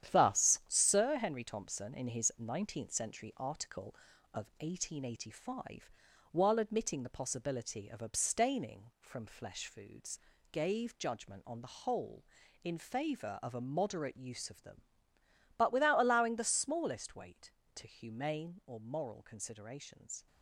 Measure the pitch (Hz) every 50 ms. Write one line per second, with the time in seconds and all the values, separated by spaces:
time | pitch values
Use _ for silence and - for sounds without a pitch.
0 | - - - 180 139 107 101 - - - - - - - - - - - - 202
1 | 220 269 302 254 226 180 143 123 117 - - 104 95 - - - 101 104 143 -
2 | 127 120 117 117 107 - - - 117 110 123 170 208 - - 156 110 - - -
3 | 117 110 - - - 107 - - 131 131 - - - _ - 92 98 104 - -
4 | - - - _ _ _ - 110 104 - _ _ 156 160 180 175 - - 165 143
5 | 135 120 117 - - 110 - - - - 262 247 - - - - - - - -
6 | - - - - _ _ - 160 190 208 220 226 214 - 214 220 - - - 143
7 | 123 131 - - 131 - - 131 - 143 135 120 113 - - 113 98 104 113 104
8 | 113 110 - - - - - - 233 262 277 240 143 - - 98 104 117 _ _
9 | - - - 127 110 - - - 123 101 - - - - - 113 101 101 - -
10 | - - - - _ - _ _ _ _ - 160 151 180 208 226 233 226 - _
11 | - 147 120 - - - 98 95 - - 120 117 117 - - - - 254 247 196
12 | 117 - - - _ _ - - - - _ _ - 175 170 165 - - - 262
13 | 302 320 269 - - 104 98 - - 123 120 120 123 131 143 165 196 208 202 170
14 | 147 131 - 127 131 127 120 - - - 110 - _ - - - _ _ _ _
15 | _ _ _ _ _ _ _ _ _ _ - - 226 - 233 262 294 302 285 254
16 | 247 247 240 233 233 226 233 220 226 - - - - 269 302 339 320 202 123 104
17 | - - - - 95 90 - _ - - _ _ _ _ _ - - 113 - -
18 | - 113 110 117 139 151 151 156 160 170 175 196 _ - 123 110 107 113 139 160
19 | 151 117 104 110 - - 117 104 - - 110 104 104 110 135 143 - - - -
20 | - - - - - _ _ _